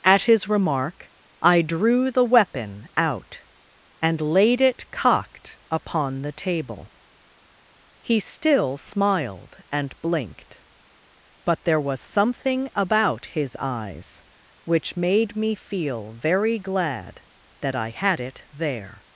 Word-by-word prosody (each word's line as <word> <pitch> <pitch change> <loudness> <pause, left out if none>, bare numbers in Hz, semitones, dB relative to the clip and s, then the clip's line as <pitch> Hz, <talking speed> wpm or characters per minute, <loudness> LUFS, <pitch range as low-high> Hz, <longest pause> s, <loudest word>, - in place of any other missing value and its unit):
At 190 +2 +7
his 225 -4 +5
remark 165 -8 -1 0.3
I 175 0 +7
drew 230 +11 +2
the 250 0 +4
weapon 130 - +2
out 155 - -1 0.6
and 160 0 +1
laid 195 +11 +4
it 260 -2 +3
cocked - - 0
upon 150 -4 -2
the 145 +1 -5
table. 170 +1 -5 1.1
He 230 -2 +1
still 265 - +2
smiled 185 - -1
and 145 -2 -4
blinked, 155 - -5 0.8
but 170 -2 0
there 160 -2 +3
was 140 -3 -3
something 260 +5 0
about 215 +2 +1
his 145 -6 -4
eyes 115 -8 -6 0.4
which 165 +1 0
made 205 +5 +2
me 220 0 -1
feel 135 - -6
very 190 - +1
glad 185 - -4 0.4
that 135 -1 -2
I 110 -3 -3
had 190 - 0
it 125 +1 -9
there. 140 - -6
170 Hz, 120 wpm, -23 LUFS, 135-210 Hz, 1.1 s, At